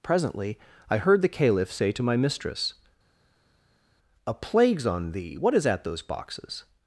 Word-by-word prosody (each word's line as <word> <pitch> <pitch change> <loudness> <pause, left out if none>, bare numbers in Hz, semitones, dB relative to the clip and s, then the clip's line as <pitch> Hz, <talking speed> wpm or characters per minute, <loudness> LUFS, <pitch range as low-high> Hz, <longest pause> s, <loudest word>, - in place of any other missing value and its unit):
Presently 110 - -1 0.3
I 110 - +2
heard 195 - +5
the 185 - +4
Caliph 100 - +2
say 100 - 0
to 125 - -5
my 120 0 +2
mistress, 140 +3 -1 1.5
"A - - -3
plagues 225 - +3
on 85 -4 -2
thee, 85 -4 -9
what - - +1
is - - +4
at - - +1
those 85 0 -6
boxes?" 80 - -9
120 Hz, 155 wpm, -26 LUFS, -, 1.5 s, heard